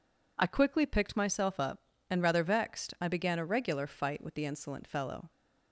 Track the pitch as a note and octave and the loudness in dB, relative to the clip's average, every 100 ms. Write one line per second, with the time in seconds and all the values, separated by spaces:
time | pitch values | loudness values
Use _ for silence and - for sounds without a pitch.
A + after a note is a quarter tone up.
0 | _ _ _ - F3 - C#4 D#4+ D4 G#3 | _ _ _ 0 0 4 4 4 2 2
1 | G3+ G#3+ G3+ - F#3+ F#3 C#3 - _ _ | 2 -2 -2 0 -2 0 -4 -4 _ _
2 | _ F#3 F3 E3+ E3 A3 - - - - | _ 2 4 4 4 0 0 -8 -12 -6
3 | F3 F3 F3+ E3+ D#3+ A3+ - C#3+ C#3+ - | -2 0 0 -2 0 -2 0 -2 -4 -4
4 | C#3+ D3 - - D3+ D3 - C#3 - D3 | -4 -4 -8 -4 -4 -6 -8 -10 -6 -4
5 | C3 - D#3+ _ _ _ _ | -4 -8 -12 _ _ _ _